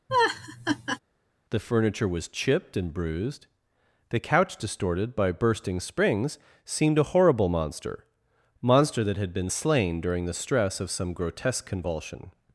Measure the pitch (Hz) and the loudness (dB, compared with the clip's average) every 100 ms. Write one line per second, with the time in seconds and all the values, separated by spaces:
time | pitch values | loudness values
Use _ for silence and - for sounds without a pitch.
0 | _ 508 466 - - - - 302 - 262 | _ 2 2 0 -14 -8 -4 -4 -4 -8
1 | _ _ _ _ _ 110 - 117 110 101 | _ _ _ _ _ -6 0 2 2 0
2 | 104 85 - - - 156 - 107 90 87 | -2 -2 -6 -4 0 0 -2 -6 -4 -4
3 | 82 80 117 - _ _ _ _ _ _ | -4 -2 -4 -8 _ _ _ _ _ _
4 | _ 117 - 156 190 - 107 - 95 87 | _ -4 2 2 2 -2 -8 -4 -2 0
5 | 113 123 95 85 117 110 - 90 - - | -2 0 0 2 0 2 -2 -4 -4 0
6 | 202 104 139 - _ _ - - 156 151 | 2 2 -2 -6 _ _ -10 0 2 4
7 | 143 180 185 117 92 87 76 - - 50 | 4 6 6 6 2 2 -2 -4 -10 -10
8 | _ _ _ _ _ _ 123 131 147 - | _ _ _ _ _ _ 4 4 4 0
9 | 101 98 98 95 92 - 156 147 90 85 | 0 0 -2 -2 -4 -2 0 2 2 0
10 | 87 90 87 82 - 131 98 - 92 - | -2 -2 -2 -6 -2 0 0 -2 -6 -4
11 | 90 87 85 - 127 - - 98 87 78 | -4 -2 -4 -2 -4 -4 -6 -6 -4 -4
12 | - - - _ _ | -8 -14 -16 _ _